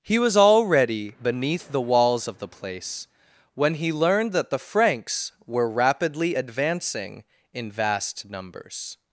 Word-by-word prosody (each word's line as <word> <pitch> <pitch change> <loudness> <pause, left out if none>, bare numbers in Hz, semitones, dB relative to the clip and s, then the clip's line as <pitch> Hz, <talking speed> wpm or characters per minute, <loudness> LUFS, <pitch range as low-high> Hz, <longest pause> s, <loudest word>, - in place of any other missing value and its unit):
He 220 - +1
was 240 -2 +2
already 160 - +5
beneath 135 +7 -3
the 135 -2 -1
walls 120 -1 +3
of - - -9
the 100 - -9
place 95 0 -9 0.5
when 150 +4 +1
he 165 +1 -2
learned 190 +8 +2
that 185 - -1
the 135 - -1
Franks 190 - 0
were 120 0 -1
rapidly 145 +8 0
advancing 140 +8 -4 0.3
in 120 -3 -8
vast 105 -1 -3
numbers. 95 -3 -11
130 Hz, 140 wpm, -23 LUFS, 115-170 Hz, 0.5 s, already